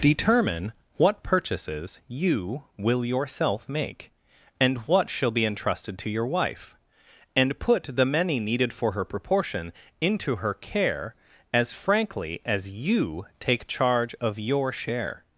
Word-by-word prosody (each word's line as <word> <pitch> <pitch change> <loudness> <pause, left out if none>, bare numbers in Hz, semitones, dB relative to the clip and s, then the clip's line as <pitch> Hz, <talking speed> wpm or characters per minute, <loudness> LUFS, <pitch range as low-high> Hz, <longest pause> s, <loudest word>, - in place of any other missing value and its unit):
Determine 150 - +4 0.2
what - - +4
purchases 75 +5 -2
you 130 - -1
will 120 +4 +1
yourself 125 -4 -1
make, 150 +1 -5 0.5
and 130 -1 +5
what 185 +3 +4
shall 120 -4 0
be 115 -1 +3
entrusted 105 -2 -2
to 100 - -5
your 110 +2 -1
wife, - - -2 0.6
and 130 +1 +4
put 240 -5 +3
the 130 - +6
many 155 +1 +2
needed 120 +3 +1
for 115 -4 -1
her 95 - -2
proportion 100 - -2 0.3
into 170 - +1
her - - -2
care - - -2 0.4
as 120 0 +3
frankly 195 - 0
as 100 -4 -1
you 105 - -1
take 120 -4 +1
charge 120 -2 +2
of 110 -2 -1
your 135 +4 0
share. 120 -2 -4
120 Hz, 135 wpm, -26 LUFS, 105-145 Hz, 0.6 s, the